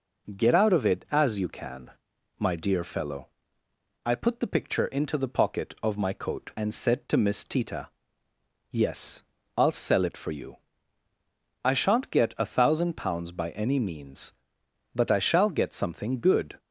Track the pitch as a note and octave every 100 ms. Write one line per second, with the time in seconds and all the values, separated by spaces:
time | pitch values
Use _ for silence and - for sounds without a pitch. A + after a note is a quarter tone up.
0 | _ _ - G2 A2+ E3 G#3+ F3 A2 F2+
1 | - D3 C#3 G#2 F2+ - - C3 B2+ -
2 | _ _ _ _ G2+ E2+ G2 F#2 E2+ -
3 | D2+ C#2 - _ _ _ _ _ _ _
4 | A#2+ A#2+ - A#3 - - - - G#2+ C#3
5 | D3 C#3+ B2+ - G#2 - D#2+ - A2 G#2
6 | F#2+ G2 - C#2+ - - G#2+ - - B2
7 | - C#3 G2+ G2+ - C#3 A2+ E2 - _
8 | _ _ _ _ _ _ _ A#2 F#2+ -
9 | - - _ _ _ - C#3+ - - G#2
10 | F2+ - - D2+ B1+ - _ _ _ _
11 | _ _ _ _ _ _ B2+ C3+ - A#3
12 | C4 D3 A2+ - A2 - B2+ D#3 F3 F3
13 | G2 E2+ F2 F2 E2+ - A2 C#3 G#2 D#2
14 | C#2 C2+ - _ _ _ _ _ _ -
15 | A#2 G2+ - E3+ G#3 C3+ F#2 - F2+ E2
16 | A2 B2+ F3 C#3+ D#2 - _